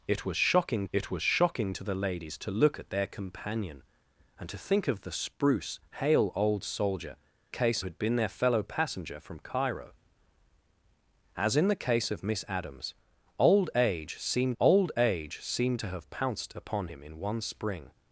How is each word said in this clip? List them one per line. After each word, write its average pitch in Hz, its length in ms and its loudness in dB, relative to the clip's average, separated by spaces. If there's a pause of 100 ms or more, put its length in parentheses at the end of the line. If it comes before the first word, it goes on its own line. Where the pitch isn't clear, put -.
It 101 180 -2
was 87 120 -2
shocking 117 540 2
it - 180 0
was 85 120 -2
shocking 104 520 2
to 95 100 -8
the 98 120 -2
ladies 90 440 -4
to - 120 -6
look 131 280 4
at - 100 -14
their 98 180 0
companion 95 760 -6 (560)
and - 100 -8
to 98 80 -10
think 196 300 0
of 113 140 -2
the 87 100 -8
spruce, - 680 0 (160)
hale 139 400 4
old 104 280 2
soldier 87 520 -2 (320)
case - 340 0
had 90 180 -6
been 113 160 2
their 113 140 2
fellow 123 340 2
passenger 87 560 -4
from 80 200 -12
Cairo. 127 520 -4 (1400)
As 107 200 2
in 160 120 4
the 202 80 2
case 120 340 0
of 101 140 -4
Miss 104 240 -2
Adams, 82 480 -6 (420)
old 180 380 6
age 95 420 2
seemed 127 420 0
old 180 380 6
age 92 420 0
seemed 123 400 0
to 107 80 -4
have 90 220 -6
pounced - 460 -4
upon 101 320 -4
him 76 160 -10
in 78 160 -12
one 104 220 -2
spring. 92 520 -6 (200)